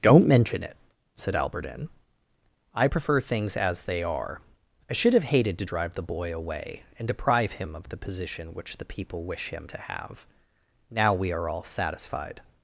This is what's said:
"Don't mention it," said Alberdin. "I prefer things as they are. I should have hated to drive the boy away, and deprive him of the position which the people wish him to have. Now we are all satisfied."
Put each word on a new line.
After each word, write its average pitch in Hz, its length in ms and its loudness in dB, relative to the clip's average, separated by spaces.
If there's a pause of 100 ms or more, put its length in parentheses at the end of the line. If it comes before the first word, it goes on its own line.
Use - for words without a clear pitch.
"Don't 135 260 10
mention 120 360 4
it," - 140 -12 (380)
said 92 200 -4
Alberdin. 85 540 -4 (840)
"I 120 140 4
prefer 139 360 2
things 107 360 -2
as 92 260 -2
they 87 200 -2
are. 73 380 -4 (480)
I - 40 -4
should 233 200 4
have 202 120 4
hated 113 340 2
to 101 60 -2
drive 85 320 -4
the 90 80 -4
boy 85 320 -4
away, 80 500 -8 (140)
and 113 80 -6
deprive 120 460 2
him 80 220 -8
of 80 140 -14
the - 80 -10
position 87 580 -8
which - 220 -10
the - 80 -12
people 87 400 -8
wish 87 240 -6
him 80 180 -10
to - 120 -12
have. - 480 -12 (640)
Now 107 240 4
we 92 180 0
are 82 160 -2
all 82 160 -4
satisfied." - 760 -4 (200)